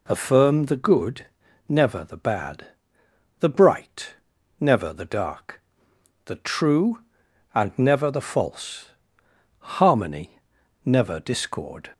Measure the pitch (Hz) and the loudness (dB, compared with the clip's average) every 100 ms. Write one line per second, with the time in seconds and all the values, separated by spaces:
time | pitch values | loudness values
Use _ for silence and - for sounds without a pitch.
0 | - 98 - 131 139 151 143 135 - 165 | -6 -6 2 4 4 2 -2 -2 2 2
1 | 87 - - _ _ _ - 151 131 92 | 0 -8 -18 _ _ _ -2 2 2 0
2 | 80 82 - 101 71 73 - _ _ _ | -14 -6 -4 -4 -8 -14 -20 _ _ _
3 | _ _ _ _ 165 139 185 - - - | _ _ _ _ -2 6 6 4 -10 -18
4 | - - _ _ _ _ 147 123 82 78 | -18 -20 _ _ _ _ 2 2 0 -10
5 | 87 107 85 71 - - _ _ _ _ | -8 -4 -6 -8 -18 -20 _ _ _ _
6 | _ _ - - - - 156 147 220 233 | _ _ -14 -12 -8 -2 2 2 2 -2
7 | _ _ _ _ _ - 101 - 131 139 | _ _ _ _ _ -2 -2 2 2 2
8 | 147 139 - 135 85 - - - - _ | 0 -4 -4 -2 -2 -6 -16 -16 -20 _
9 | _ _ _ _ _ _ - - 185 127 | _ _ _ _ _ _ -14 2 4 4
10 | 82 73 85 _ _ _ _ _ - 127 | -2 -10 -14 _ _ _ _ _ 0 2
11 | 107 80 - 120 - - 73 - - | 0 -4 -6 -6 -6 -10 -12 -16 -18